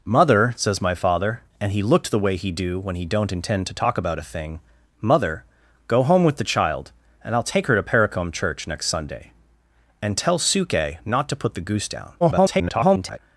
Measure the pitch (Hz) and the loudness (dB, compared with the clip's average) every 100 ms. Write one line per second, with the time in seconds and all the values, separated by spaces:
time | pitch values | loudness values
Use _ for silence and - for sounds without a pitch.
0 | - 123 165 104 120 120 107 95 92 90 | 2 4 6 6 4 0 -2 0 -2 0
1 | 92 87 101 120 _ _ 101 104 101 175 | 2 2 -2 -6 _ _ -2 0 2 2
2 | - 110 98 92 98 85 90 90 98 87 | 2 0 0 -2 -4 -4 -4 -4 -6 -6
3 | 85 104 101 90 - 101 92 - 117 120 | -2 -2 0 -4 -2 -2 -4 -2 -2 0
4 | 87 78 73 82 78 80 _ _ _ _ | -4 -6 -8 -10 -10 -12 _ _ _ _
5 | 107 147 92 78 - _ _ _ - 113 | 2 2 2 -6 -12 _ _ _ 0 2
6 | 127 185 170 139 110 - 85 69 - _ | 4 4 4 2 -2 0 0 -2 -8 _
7 | _ _ - 117 - 202 185 107 90 120 | _ _ -4 -2 0 -2 4 2 4 2
8 | 107 92 87 - 90 73 - 78 - 85 | 2 0 -4 -2 -4 -4 -8 -6 -4 -4
9 | 73 67 - _ _ _ _ _ _ _ | -6 -12 -14 _ _ _ _ _ _ _
10 | 107 101 - 175 - 196 180 82 73 80 | -4 0 0 0 0 0 0 0 -2 -6
11 | - 123 143 139 120 - 87 107 - 58 | -2 -2 -2 -4 -4 -6 -4 -4 -4 -10
12 | - - 170 175 190 190 175 - 185 190 | -14 -4 0 2 2 2 -2 2 2 2
13 | 185 - _ | -2 -14 _